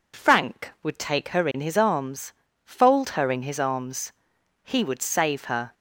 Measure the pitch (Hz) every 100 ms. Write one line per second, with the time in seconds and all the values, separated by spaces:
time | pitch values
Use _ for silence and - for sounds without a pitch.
0 | _ - - 233 131 - - _ 156 -
1 | - 143 - 175 160 131 151 175 220 156
2 | 131 135 - _ _ _ _ - 254 277
3 | 262 - 131 127 131 143 135 131 127 131
4 | - _ _ _ _ _ - 262 170 127
5 | - - 160 139 - 120 120 _